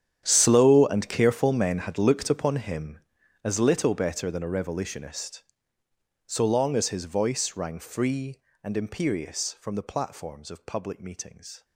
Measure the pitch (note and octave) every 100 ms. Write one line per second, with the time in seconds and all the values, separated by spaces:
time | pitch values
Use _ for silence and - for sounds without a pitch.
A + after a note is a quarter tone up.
0 | _ _ - - - A#2 C3 C#3 C#3 G2+
1 | - - A#2+ A#2+ C3+ C3 F#2 F2+ F#2+ F#2
2 | G#2+ C#3+ - D3 D3 C#3 A2 D#2+ D#2 D2+
3 | _ _ _ _ A2 G2+ A#2+ E3 C3 G2
4 | F2+ - F#2 E2+ E2+ F#2 F2 E2+ F#2+ -
5 | C#2 - - - _ _ _ _ _ _
6 | _ _ _ - A2+ A#2+ C#3 C3+ - F#2+
7 | E2+ G2 A2 B2+ - G2 E2 E2+ - -
8 | B2+ C3+ C3+ C3+ _ _ G2+ G#2 G#2+ -
9 | E3 F#2 C#2+ - - - - G2+ - C#3+
10 | C#3 - E2+ D2 D2+ E2+ - A2 F#2+ -
11 | F#2 F2+ - - E2 - _